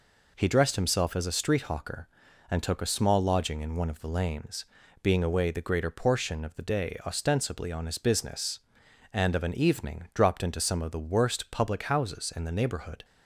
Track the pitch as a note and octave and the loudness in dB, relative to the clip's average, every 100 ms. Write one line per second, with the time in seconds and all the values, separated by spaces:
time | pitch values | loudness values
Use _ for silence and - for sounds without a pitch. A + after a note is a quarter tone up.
0 | _ _ _ - F#2+ B2+ C#3 - F2+ - | _ _ _ -2 4 6 4 2 0 2
1 | F2 F2+ F2 - - D3 - D#2 - - | 2 0 -2 -2 0 0 0 -6 -6 -12
2 | - _ - _ - F2+ - F#2 F2 - | -12 _ -20 _ -2 -2 0 -2 -2 2
3 | G2+ G2+ F#2+ F#2 F2 D#2 D2+ E2 E2 D#2 | 4 4 4 2 0 -4 -4 -2 -2 -4
4 | D#2+ E2+ F2+ D2+ - - - - - _ | -4 -2 -2 -4 -8 -12 -14 -20 -20 _
5 | G2+ F#2 E2+ F2+ F2 E2 E2+ F2 E2 - | 4 4 4 2 2 -2 0 0 0 0
6 | B2+ B2+ - D#2 D#2 - D#2+ G#2 E2+ - | 2 2 -2 -6 -6 -8 -2 -2 -2 -6
7 | - - - C#3+ - - F2 D#2+ E2 - | -6 -2 2 2 0 -6 -6 -4 -6 0
8 | A#2+ A2 - - - - _ _ _ _ | 2 2 0 -6 -6 -8 _ _ _ _
9 | - G#2 F#2 F2 E2+ - E3 D3 D2 D#2 | -6 2 2 2 0 2 2 2 -4 -10
10 | F2 - G2+ - F2+ E2 - F2 D#2+ D#2+ | -10 4 4 4 -4 -2 -2 -2 -2 -6
11 | D#2+ G2+ B2 - - - G#2+ G2 - D3 | 0 2 2 -2 -8 -2 -2 -2 -2 -2
12 | A#2 - - - E2 F2+ B2 F2 D#2+ D#2+ | -2 -6 -8 -6 -4 0 0 -2 -8 -16
13 | - _ | -18 _